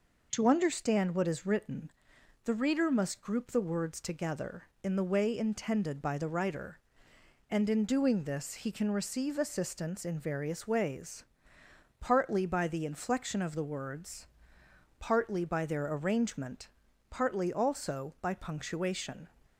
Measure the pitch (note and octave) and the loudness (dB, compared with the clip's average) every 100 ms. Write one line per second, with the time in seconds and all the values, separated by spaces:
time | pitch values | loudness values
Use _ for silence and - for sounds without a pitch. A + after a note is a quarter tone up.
0 | _ _ _ - A3+ D#4 E4+ - - G#3+ | _ _ _ 4 6 8 6 2 2 4
1 | F#3 F3 F#3+ F#3 F#3 G#3 - - D#3+ _ | 4 2 2 0 0 0 0 -8 -8 _
2 | _ - - _ - A3+ C#4 D#4 E4 A#3+ | _ -20 -20 _ -4 0 2 4 4 4
3 | F#3 - - A3+ B3 B3 F3 E3+ E3 - | 2 -4 -2 -2 0 0 0 -2 -2 -4
4 | - D#3 E3 D3 - - - _ G3 F#3+ | -8 -4 -4 -2 -6 -10 -18 _ -2 0
5 | F#3 G3 G#3+ A#3 A3 G#3 - A3 D#3+ C#3 | 2 2 2 0 -2 -2 0 0 0 -2
6 | D3 C#3+ D#3 E3 F#3+ D3 C3+ - _ _ | -2 -2 -2 0 -2 -2 -10 -14 _ _
7 | - - - _ _ G#3+ G#3 A3 G#3 C4+ | -20 -20 -20 _ _ 0 2 2 2 4
8 | C#4 G#3 C#3+ C#3+ - - A3+ - G#3 G3+ | 4 4 0 -4 -6 -6 -6 -2 0 0
9 | - B3+ C#4 D4 D4 - F3 - E3 F#3+ | -2 -4 -2 0 -2 0 -4 -4 -6 -4
10 | F3 D#3+ D#3 C#3 D3 E3+ - A3+ F3 C3 | -4 -4 -2 -2 -2 -4 0 0 0 -4
11 | - - - _ _ - - - _ _ | -12 -16 -20 _ _ -20 -20 -20 _ _
12 | - B3+ - G3+ F#3 F3+ E3+ E3 D#3 D3 | 4 4 4 0 2 2 0 0 -4 -6
13 | - B3+ - G3+ F3 D#3 D3 D3 C3+ C#3+ | -2 -2 0 -2 -2 -2 -4 -4 -6 -10
14 | F3+ - - _ - - - - _ _ | -12 -16 -18 _ -20 -20 -20 -20 _ _
15 | - A#3 A3+ F#3+ F3 E3 D#3 D3+ C#3+ D3+ | 2 2 4 -2 0 -2 0 -2 0 0
16 | F3 A3+ A#3 - B2+ - - _ _ _ | 2 2 0 -2 -8 -10 -18 _ _ _
17 | _ - B3+ G3 F3+ - B3+ C#4 - C#3 | _ 0 0 2 0 2 0 0 -6 -6
18 | C#3 - F#3 F#3+ - D3+ - D#3+ F#3 F#3+ | -8 -6 -4 -4 -6 -8 -6 -2 -2 -2
19 | - - D#3+ _ _ | -8 -12 -16 _ _